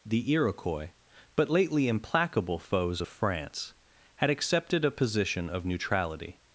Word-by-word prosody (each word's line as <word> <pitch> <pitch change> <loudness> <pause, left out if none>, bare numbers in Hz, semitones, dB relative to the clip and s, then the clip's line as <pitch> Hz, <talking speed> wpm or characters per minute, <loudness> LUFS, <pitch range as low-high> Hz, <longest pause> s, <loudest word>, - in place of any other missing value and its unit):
The 115 +5 0
Iroquois, 85 - 0 0.5
but 155 -1 +3
lately 160 -6 +4
implacable 110 - +1
foes 90 +1 -1
of 85 - -3
France, - - -4 0.4
had - - +3
accepted 170 +3 +1
a 145 - +4
position 105 -9 0
of 90 +1 -5
neutrality. 90 -2 -2
110 Hz, 130 wpm, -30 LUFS, -, 0.5 s, lately